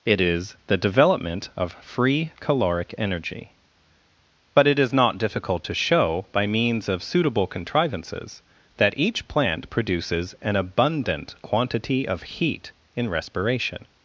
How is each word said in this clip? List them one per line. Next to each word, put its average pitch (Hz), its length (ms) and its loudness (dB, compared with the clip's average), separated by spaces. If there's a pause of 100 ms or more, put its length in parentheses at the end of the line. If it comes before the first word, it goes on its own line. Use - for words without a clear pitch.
It 104 140 4
is 87 460 0
the 98 120 2
development 101 760 2
of 90 180 -4
free 139 680 -2
caloric 90 580 0
energy. 92 560 -6 (1000)
But 143 100 8
it 143 140 4
is 127 120 2
not 117 280 2
difficult 98 460 -2
to 87 100 -6
show 95 560 0
by 101 160 0
means 113 420 0
of 92 140 -2
suitable 123 440 0
contrivances - 920 -4 (360)
that 101 200 4
each 202 300 -2
plant 104 440 0
produces 90 680 -2
an 104 140 -2
abundant 98 880 0
quantity 123 640 -2
of 92 180 -4
heat - 500 -6 (200)
in 120 140 -4
respiration. 95 800 -4 (180)